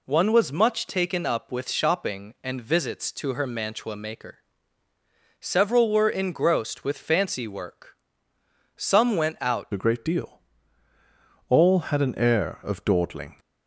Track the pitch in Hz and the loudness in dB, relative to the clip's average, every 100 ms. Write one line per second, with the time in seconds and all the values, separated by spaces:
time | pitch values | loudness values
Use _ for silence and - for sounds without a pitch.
0 | - 151 202 233 151 147 226 233 - 190 | 0 2 4 4 2 2 0 0 -6 -4
1 | 175 180 156 117 _ 123 - - 156 175 | -2 -2 -2 -4 _ -8 -4 -2 0 0
2 | 110 98 101 - 131 131 113 170 135 104 | -4 -8 -12 -10 -8 -8 -2 -2 -2 -6
3 | - - 143 127 135 117 110 110 113 104 | -8 -6 -4 -2 -4 -4 -6 -6 -8 -8
4 | 107 110 98 - _ _ _ _ _ _ | -8 -10 -16 -20 _ _ _ _ _ _
5 | _ _ _ _ - 180 196 240 226 214 | _ _ _ _ -2 0 4 4 4 2
6 | 214 190 190 - 160 147 110 - 135 - | 2 0 -4 0 2 2 -2 -6 -6 -6
7 | - 165 196 - 113 98 90 _ - _ | 0 0 0 -4 -6 -8 -10 _ -20 _
8 | _ _ _ _ _ _ _ _ - 196 | _ _ _ _ _ _ _ _ 2 4
9 | 247 196 156 156 123 113 - 98 113 117 | 4 2 0 -2 -2 -2 -2 0 0 0
10 | - 170 - _ _ _ _ _ _ _ | -2 -4 -6 _ _ _ _ _ _ _
11 | _ _ _ _ _ 131 180 185 - 147 | _ _ _ _ _ 4 6 4 0 0
12 | 139 - 120 113 82 - 82 95 - 90 | 0 2 2 2 0 -6 -6 -4 2 2
13 | 87 - 71 - _ _ | 2 -4 -12 -16 _ _